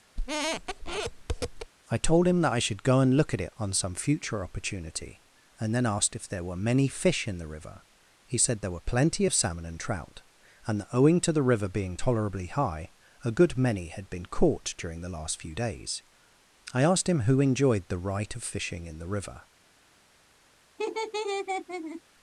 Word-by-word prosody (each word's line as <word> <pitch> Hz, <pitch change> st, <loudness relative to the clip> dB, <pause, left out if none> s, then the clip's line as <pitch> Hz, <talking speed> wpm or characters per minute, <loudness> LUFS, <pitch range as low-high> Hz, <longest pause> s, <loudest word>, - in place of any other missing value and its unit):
I -, -, +2 dB
told 170 Hz, +2 st, +5 dB
him 180 Hz, -1 st, +5 dB
that 150 Hz, -6 st, +3 dB
I 120 Hz, -, +2 dB
should 110 Hz, -4 st, 0 dB
go 130 Hz, 0 st, +6 dB
and 130 Hz, +1 st, +6 dB
look 155 Hz, -4 st, +3 dB
at 110 Hz, -, -1 dB
it -, -, -6 dB
on 100 Hz, -3 st, -4 dB
some 95 Hz, -1 st, +2 dB
future 115 Hz, -, -1 dB
opportunity, 90 Hz, -3 st, -7 dB, 0.4 s
and 110 Hz, +1 st, -1 dB
then 125 Hz, 0 st, +3 dB
asked 105 Hz, -2 st, +2 dB
if -, -, -9 dB
there 85 Hz, -, -6 dB
were 90 Hz, 0 st, -7 dB
many 120 Hz, +8 st, +3 dB
fish 170 Hz, -1 st, +1 dB
in 95 Hz, -4 st, -5 dB
the 80 Hz, -2 st, -10 dB
river. 75 Hz, 0 st, -15 dB, 0.4 s
He 120 Hz, -, -4 dB
said 115 Hz, -3 st, +5 dB
there 100 Hz, -3 st, -4 dB
were 85 Hz, +7 st, -9 dB
plenty 160 Hz, +10 st, +4 dB
of 190 Hz, -, +3 dB
salmon 85 Hz, 0 st, +3 dB
and 85 Hz, 0 st, -11 dB
trout, -, -, -7 dB, 0.5 s
and 105 Hz, -2 st, -1 dB
that -, -, -14 dB
owing 150 Hz, +8 st, +7 dB
to 170 Hz, -, +3 dB
the 155 Hz, -2 st, +2 dB
river 120 Hz, -6 st, +3 dB
being 95 Hz, -2 st, -4 dB
tolerably 105 Hz, -3 st, -1 dB
high, 90 Hz, -, -3 dB, 0.3 s
a 120 Hz, -, 0 dB
good 165 Hz, +3 st, +5 dB
many 115 Hz, -10 st, +1 dB
had 95 Hz, +3 st, -13 dB
been 90 Hz, -1 st, -9 dB
caught -, -, +1 dB
during 85 Hz, -1 st, -9 dB
the 90 Hz, -, -8 dB
last 80 Hz, -2 st, -5 dB
few 80 Hz, -2 st, -12 dB
days. 115 Hz, +4 st, -4 dB, 0.7 s
I 125 Hz, +3 st, +3 dB
asked 185 Hz, +2 st, +5 dB
him 165 Hz, -7 st, +3 dB
who 135 Hz, +5 st, +5 dB
enjoyed 125 Hz, -8 st, +3 dB
the 95 Hz, -, -3 dB
right 100 Hz, +3 st, -4 dB
of 120 Hz, -, -10 dB
fishing 85 Hz, -4 st, -5 dB
in 80 Hz, -2 st, -13 dB
the 85 Hz, +1 st, -12 dB
river. 100 Hz, 0 st, -7 dB
105 Hz, 180 wpm, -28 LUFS, 90-130 Hz, 0.7 s, owing